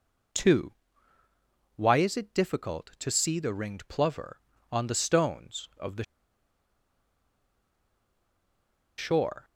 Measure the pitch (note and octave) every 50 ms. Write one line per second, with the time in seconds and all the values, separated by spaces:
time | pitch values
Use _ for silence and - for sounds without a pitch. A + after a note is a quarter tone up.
0 | _ _ _ _ _ _ _ - - G3 D#3 G2+ - - _ _ _ _ _ _
1 | _ _ _ _ _ _ _ _ _ _ _ _ _ _ _ - G#2+ A2 A#2+ C#3
2 | F3+ G3 - B3 - - _ - F#3 - - - - - E2+ D#2+ - - - _
3 | - C3+ - - - D#3+ D#3+ E3+ D#3+ A#2+ G2+ G2 G#2+ G#2 G2+ F#2+ - _ - -
4 | C#3+ D#3+ C#3+ - - G1+ - _ _ _ _ _ _ _ - A#2 A#2+ A#2 A#2+ -
5 | - - - E3 E3 B2 D#2+ A1 A1+ - - - - - _ - - E2 G2 A2
6 | G#2+ _ _ _ _ _ _ _ _ _ _ _ _ _ _ _ _ _ _ _
7 | _ _ _ _ _ _ _ _ _ _ _ _ _ _ _ _ _ _ _ _
8 | _ _ _ _ _ _ _ _ _ _ _ _ _ _ _ _ _ _ _ -
9 | - - E3 D#3+ A#2+ - - - - _ _